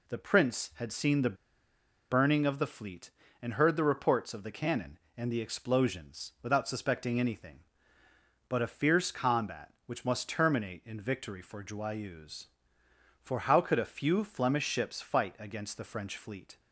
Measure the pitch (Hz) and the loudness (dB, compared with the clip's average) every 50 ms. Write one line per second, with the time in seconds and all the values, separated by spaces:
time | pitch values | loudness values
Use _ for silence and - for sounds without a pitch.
0 | _ _ 123 107 - - - 202 151 123 - - - - - - 120 113 - - | _ _ -10 -10 -2 4 6 6 6 6 0 -4 -8 -10 -8 -8 -8 -8 -6 -2
1 | - 147 147 143 127 117 98 - _ _ _ _ _ _ _ _ _ _ _ _ | 0 2 2 4 2 0 -2 -4 _ _ _ _ _ _ _ _ _ _ _ _
2 | _ _ 127 127 135 143 151 147 147 143 139 139 147 135 - - 110 101 90 85 | _ _ 2 4 4 6 4 4 2 2 2 0 -4 -4 -4 -10 -10 -10 -10 -12
3 | - - _ _ - - _ _ - 120 113 110 151 165 160 160 160 147 139 - | -16 -20 _ _ -20 -20 _ _ -6 -6 2 4 4 4 4 4 2 2 0 2
4 | - 160 135 117 - - - 107 92 107 - - 151 160 160 117 85 71 73 - | 2 2 2 2 0 -6 -10 -10 -10 -10 -8 -4 -2 0 0 0 -2 -6 -14 -18
5 | _ _ _ - 139 123 117 117 113 - - - _ 123 123 131 131 117 95 90 | _ _ _ -6 -4 -2 -2 -4 -4 -6 -8 -10 _ 2 4 4 4 2 0 -4
6 | 76 71 71 - - - _ _ - 120 135 135 - - 135 120 - 139 127 - | -12 -14 -14 -14 -16 -16 _ _ -2 0 0 2 2 -2 -8 -4 -2 -2 -2 -2
7 | - 123 120 120 123 123 107 - - 82 71 69 _ _ _ _ _ _ _ _ | -2 -2 0 0 0 0 -2 -6 -12 -20 -20 -20 _ _ _ _ _ _ _ _
8 | _ _ _ _ _ _ _ _ _ _ 127 123 120 110 - - 139 151 165 180 | _ _ _ _ _ _ _ _ _ _ 0 0 0 -2 -2 0 2 4 4 4
9 | 175 - - - - 127 120 117 110 95 85 76 73 _ _ _ _ - 123 - | 2 -2 -6 0 2 2 4 2 0 -2 -8 -12 -14 _ _ _ _ -12 -12 -4
10 | - 127 123 - - - - - 160 160 147 123 104 95 90 85 _ 117 110 107 | -2 -2 -2 -2 -2 -6 0 2 4 4 4 2 0 -4 -10 -12 _ -12 -12 -6
11 | 95 120 131 131 - 117 101 92 90 - - 104 98 95 107 104 107 107 107 107 | -2 -2 -2 -2 -4 -10 -10 -10 -12 -12 -12 -12 -10 -8 -8 -6 -4 -4 -4 -4
12 | 104 98 87 80 78 73 - - - _ _ _ _ _ _ _ _ _ _ _ | -6 -8 -10 -14 -16 -16 -16 -16 -16 _ _ _ _ _ _ _ _ _ _ _
13 | _ _ _ _ _ - 131 117 - - 139 170 170 - 156 120 104 - - - | _ _ _ _ _ -4 -4 -4 4 6 4 4 6 4 0 0 0 -2 -6 -2
14 | 139 147 175 208 214 - - - 123 127 139 147 143 - - 127 110 - - - | 0 2 2 2 0 -4 -2 0 2 2 2 2 0 -2 0 -2 -2 -2 -4 -14
15 | - - - 131 110 95 - - 107 104 107 107 104 104 - - 107 - - 113 | -8 0 0 0 0 0 -8 -12 -12 -10 -8 -8 -8 -10 -10 -10 -12 -8 -6 -6
16 | 101 101 - - - 113 104 92 - _ - _ _ _ | -6 -6 -10 -10 -10 -12 -12 -12 -14 _ -20 _ _ _